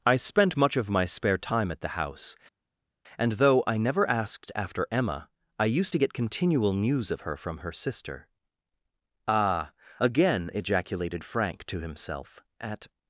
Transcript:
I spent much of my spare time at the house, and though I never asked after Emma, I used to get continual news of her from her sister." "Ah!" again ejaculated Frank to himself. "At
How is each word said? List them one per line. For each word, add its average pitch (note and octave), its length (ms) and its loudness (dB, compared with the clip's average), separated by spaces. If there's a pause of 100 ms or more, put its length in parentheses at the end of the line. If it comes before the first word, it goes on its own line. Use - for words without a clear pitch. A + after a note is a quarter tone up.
I B2 120 6
spent F#3+ 420 2
much C#3 200 4
of G#2 120 -2
my F#2+ 160 4
spare F#2+ 320 0
time A2 320 -2
at D#2+ 120 -6
the D#2+ 140 -6
house, D2 400 -6 (840)
and A#2 140 2
though C3 340 6
I A2+ 100 0
never C#3 320 0
asked A2+ 460 -4
after F#2+ 360 -4
Emma, A2 380 -4 (300)
I A2 60 2
used C3+ 280 0
to E3+ 60 0
get C3+ 160 2
continual A#2 640 2
news A2+ 360 0
of D#2 120 -4
her D2+ 140 -4
from E2 220 -8
her E2+ 140 -8
sister." - 560 -6 (960)
"Ah!" G2 460 0 (280)
again B2 520 2
ejaculated F2+ 720 -2
Frank G#2 440 -4
to F#2 120 -6
himself. D2+ 600 -8 (180)
"At G#2+ 300 -10 (200)